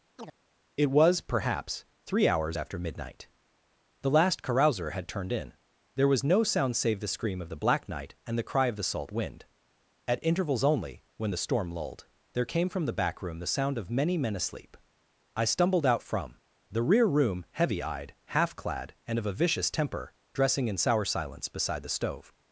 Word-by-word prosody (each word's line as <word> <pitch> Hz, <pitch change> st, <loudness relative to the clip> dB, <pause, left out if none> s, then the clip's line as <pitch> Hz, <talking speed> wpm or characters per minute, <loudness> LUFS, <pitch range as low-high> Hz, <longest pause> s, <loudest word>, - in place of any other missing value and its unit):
It 145 Hz, -2 st, +4 dB
was, 160 Hz, +6 st, +7 dB
perhaps, -, -, -2 dB, 0.2 s
three -, -, +4 dB
hours 80 Hz, +1 st, 0 dB
after 85 Hz, -, -5 dB
midnight. 85 Hz, -5 st, -8 dB, 0.7 s
The 135 Hz, -, +1 dB
last 160 Hz, +2 st, +5 dB
carouser 130 Hz, -, +2 dB
had 90 Hz, -1 st, -6 dB
turned 95 Hz, -2 st, -4 dB
in. -, -, -5 dB, 0.4 s
There 135 Hz, +1 st, +4 dB
was 135 Hz, -2 st, +3 dB
no 180 Hz, +10 st, +5 dB
sound 135 Hz, -, +2 dB
save 110 Hz, -4 st, +1 dB
the 105 Hz, -, -4 dB
scream 95 Hz, -3 st, -2 dB
of 85 Hz, -, -9 dB
the 80 Hz, -, -8 dB
black -, -, +1 dB
night -, -, -8 dB
and 115 Hz, 0 st, -2 dB
the 115 Hz, -, 0 dB
cry 135 Hz, +2 st, +2 dB
of 120 Hz, -4 st, -2 dB
the 100 Hz, -, -6 dB
salt -, -, -2 dB
wind. -, -, -5 dB, 0.6 s
At 120 Hz, -, +1 dB
intervals 165 Hz, -6 st, +1 dB
only, 145 Hz, 0 st, +1 dB
when 110 Hz, -2 st, -2 dB
the 90 Hz, -, -3 dB
storm 100 Hz, -6 st, 0 dB
lulled, 85 Hz, -2 st, -8 dB, 0.3 s
there 125 Hz, 0 st, 0 dB
came 170 Hz, +7 st, 0 dB
from 180 Hz, -4 st, -2 dB
the -, -, -2 dB
back -, -, -1 dB
room 85 Hz, -3 st, -6 dB
the 90 Hz, -, -7 dB
sound 135 Hz, -1 st, +1 dB
of 105 Hz, -3 st, -6 dB
many 150 Hz, +9 st, +1 dB
men 115 Hz, -8 st, -1 dB
asleep. 90 Hz, -, -5 dB, 0.6 s
I 115 Hz, +1 st, +1 dB
stumbled 175 Hz, +3 st, +3 dB
out 120 Hz, -3 st, +4 dB
from -, -, -5 dB, 0.3 s
the 115 Hz, +1 st, -1 dB
rear 225 Hz, -, +6 dB
room, 120 Hz, -, +2 dB
heavy -, -, 0 dB
eyed, -, -, -6 dB
half -, -, +1 dB
clad, -, -, -6 dB
and 115 Hz, 0 st, -1 dB
of 110 Hz, -, -2 dB
a 100 Hz, -, -1 dB
vicious 170 Hz, -, +2 dB
temper, 155 Hz, -3 st, -3 dB, 0.2 s
dressing 135 Hz, -2 st, +2 dB
in 100 Hz, -3 st, -3 dB
sour 110 Hz, +1 st, +3 dB
silence -, -, -2 dB
beside -, -, -2 dB
the -, -, -11 dB
stove. -, -, -3 dB
125 Hz, 195 wpm, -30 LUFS, 100-150 Hz, 0.7 s, was